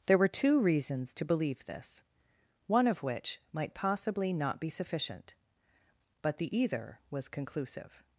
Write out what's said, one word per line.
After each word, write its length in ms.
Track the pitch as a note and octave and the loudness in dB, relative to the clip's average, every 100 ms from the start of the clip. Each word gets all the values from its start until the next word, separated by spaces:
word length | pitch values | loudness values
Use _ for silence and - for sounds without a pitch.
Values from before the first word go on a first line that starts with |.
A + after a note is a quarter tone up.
There 120 | - F#3+ | 6 6
were 100 | F#3+ | 6
two 320 | - C#4 D4 | 4 4 6
reasons 540 | G3 D3+ - C3+ B2+ | 6 4 0 -4 -4
to 120 | - | -6
believe 400 | D#3 E3 D#3 B2+ | 0 0 0 -4
this, 380 | - - - - _ _ _ _ _ _ - | -10 -12 -10 -14 _ _ _ _ _ _ 2
one 200 | A3 B3 | 4 4
of 160 | F#3+ | 2
which 360 | C3+ A#2+ - - _ | -2 -4 -6 -10 _
might 200 | D#3 D#3 | -4 -4
possibly 600 | - G3 G3+ - G3 F#3+ | -2 -2 -2 -2 -2 0
not 260 | F3 C#3 - | 0 0 -2
be 100 | D#3+ | -6
sufficient, 680 | - F3 D#3+ - F#2+ - _ _ _ _ _ _ _ _ _ | -6 -4 -4 -4 -8 -16 _ _ _ _ _ _ _ _ _
but 160 | D3+ D3 | -4 -2
the 180 | E3 A3+ | -2 0
either 440 | B3+ A#2 A2 - _ | 0 -2 -6 -16 _
was 180 | C#3+ - | -8 -6
conclusive. 760 | - C#3 D#3 C3 - - - _ | -8 -6 -6 -6 -10 -12 -20 _